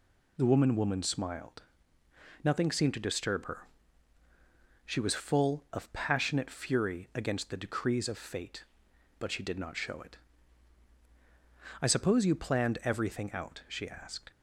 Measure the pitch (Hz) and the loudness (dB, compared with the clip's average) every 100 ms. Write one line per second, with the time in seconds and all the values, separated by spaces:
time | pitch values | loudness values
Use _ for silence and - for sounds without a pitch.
0 | _ _ _ - 123 135 135 110 107 95 | _ _ _ 2 6 6 6 4 2 0
1 | 90 - 90 85 - - - _ _ _ | -2 -2 -4 -6 -10 -18 -20 _ _ _
2 | _ - - - 151 147 170 - 147 117 | _ -20 -20 -2 0 2 0 2 2 2
3 | 107 - - 95 - - - _ _ _ | -2 -2 0 -2 -2 -10 -12 _ _ _
4 | _ _ _ _ - _ _ _ - - | _ _ _ _ -20 _ _ _ -4 -2
5 | 104 - - 147 139 147 _ - - - | 0 -2 2 4 4 0 _ -10 -8 -8
6 | - 139 - 143 127 - - 127 104 87 | 0 2 2 0 -2 -10 0 2 2 -4
7 | 95 123 110 101 - 95 98 - 127 120 | -8 -4 -2 -2 -4 -8 -6 -2 0 0
8 | 113 107 - 95 87 - - _ _ _ | -2 -8 -8 -10 -10 -14 -18 _ _ _
9 | _ _ 107 - 98 92 85 - - 80 | _ _ -6 -4 -4 -4 -4 -6 -6 -8
10 | - - _ _ _ _ _ _ _ _ | -12 -20 _ _ _ _ _ _ _ _
11 | _ - _ - _ - - - 135 - | _ -20 _ -20 _ -20 -18 -2 2 4
12 | 180 247 190 156 - 127 120 113 123 113 | 6 6 6 2 2 2 2 2 0 0
13 | 107 - 104 92 82 - - - 95 - | 0 -2 -6 -6 -8 -12 -12 -10 -8 -10
14 | - - - _ | -14 -14 -16 _